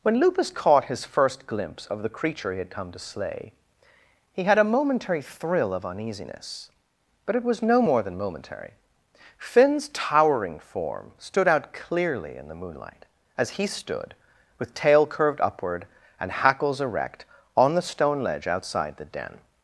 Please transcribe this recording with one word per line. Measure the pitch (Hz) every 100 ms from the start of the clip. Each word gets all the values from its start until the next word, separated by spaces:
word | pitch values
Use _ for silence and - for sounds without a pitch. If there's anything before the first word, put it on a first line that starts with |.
When | 214 233
Lupus | 359 370 320
caught | - 170 143
his | - 120
first | - - 135 -
glimpse | - 107 85 80
of | - 107
the | 107
creature | - 160 156 101
he | 92
had | 90
come | - 90
to | 90
slay, | - 104 92 - 107 _ _ _ _ _ _ _ _
he | -
had | 185 208
a |
momentary | 214 240 285 254 - 165
thrill | 131 - 165 175 107
of | 92
uneasiness, | 92 92 113 104 65 50 - - - _ _ _ _ _ -
but |
it | 233
was | 240 226
no | 220 247
more | 214 123
than | 101 90
momentary. | 101 76 - 50 50 _ _ _ _ _ - _
Finn's | - 240 277 294 -
towering | - - 151 156 131 95 73
form | - 101 80 50 50 _
stood | - 196 185
out | 151 -
clearly | - - 175 175 123 76 64
in | 71
the |
moonlight, | 80 90 71 50 _ - _ _ -
as | 123
he | - 202
stood, | - - 65 - - _ _ _ _
with | 120
tail | - 147 147
curved | 151 - 151 139
upward | 101 - 90 87 - _ _ _
and | 92
hackles | - 135 135 147 135
erect, | 135 90 65 - - - _ -
on | 131
the | 175
stone | 170 - 147 147
ledge | 107 73 87
outside | 90 - 92 76
the | 73
den. | 76 73 50 50 _ _